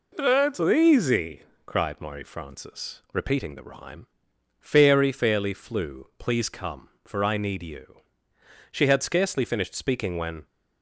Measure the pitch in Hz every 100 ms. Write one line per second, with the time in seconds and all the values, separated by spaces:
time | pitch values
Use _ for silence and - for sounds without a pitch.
0 | _ - 269 262 285 269 165 269 330 277
1 | 147 107 82 71 _ _ - 98 80 73
2 | 76 71 69 - 71 69 - - - -
3 | _ 95 - 104 90 69 62 - 67 78
4 | 113 _ _ _ _ _ - 147 143 139
5 | 139 127 113 107 101 95 - 113 78 67
6 | - _ - 117 113 - 87 69 - _
7 | - 101 101 107 101 95 85 71 - -
8 | _ _ _ _ _ - - - 139 139
9 | - 170 190 - 120 113 92 - - 131
10 | 98 87 82 80 - _ _ _